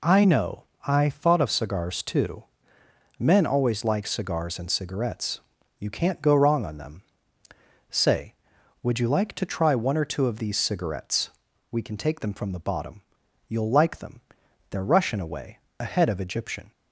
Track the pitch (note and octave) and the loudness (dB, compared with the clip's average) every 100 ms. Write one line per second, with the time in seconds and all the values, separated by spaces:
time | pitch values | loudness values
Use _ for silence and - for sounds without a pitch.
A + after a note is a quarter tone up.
0 | D#3 G3 G3+ C3 F2 - _ _ - C#3+ | 4 6 6 4 2 -6 _ _ 0 2
1 | D3 - E3+ E3+ C3 - G#2+ F#2+ E2+ - | 2 0 2 4 2 0 -2 -2 -4 -6
2 | - D#3+ F#2 D#2+ - _ _ _ _ _ | -2 -2 -2 -6 -16 _ _ _ _ _
3 | _ _ A#2+ G3 C3+ C#3 C3 G#2+ A2+ G#2+ | _ _ 2 4 4 2 2 0 0 -2
4 | G#2 - F#2+ E2+ E2+ - E2+ - F2+ F#2 | -2 -6 -4 -4 -4 -8 -6 -6 -4 -4
5 | A#2 - - - _ _ _ _ G#2 - | -4 -4 -8 -8 _ _ _ _ -10 -2
6 | F3 E3+ D3+ C#3+ C#3+ D3+ E2+ D2+ C#2+ E2 | -2 2 4 6 6 2 -2 -8 -12 -16
7 | _ _ _ _ _ - _ _ _ - | _ _ _ _ _ -20 _ _ _ 0
8 | - F2+ D2 _ _ _ _ _ A#2+ A#2+ | 2 2 -2 _ _ _ _ _ -2 0
9 | A#2 D3 G#3+ - F3+ - D#3+ B2+ A#2+ D3+ | 2 2 0 -4 -6 2 2 2 0 0
10 | D3 - C3 G#2 G#2+ G2+ - F#2+ E2+ D2 | -2 0 0 0 -4 -2 -2 -2 -4 -6
11 | _ - - _ _ _ _ A#2 G#2+ G#2+ | _ -4 -4 _ _ _ _ -6 -4 -4
12 | D#3 D#3 G#2+ G2 G2+ F2+ G2+ E2+ C#2 G2+ | -4 -2 -6 -4 -6 -4 -4 -4 -6 -14
13 | _ _ _ _ _ A2+ A2 C3 D#3+ - | _ _ _ _ _ -4 2 4 2 -2
14 | F2+ - _ _ _ _ _ G2 G2 F3+ | -14 -16 _ _ _ _ _ -6 2 2
15 | - G#2 D#2+ D2+ - - _ _ A#2+ - | 2 -4 -4 -6 -10 -18 _ _ -4 2
16 | D#3 F#2+ F#2 A#2 - - - _ _ | 2 0 -4 -6 -6 -12 -12 _ _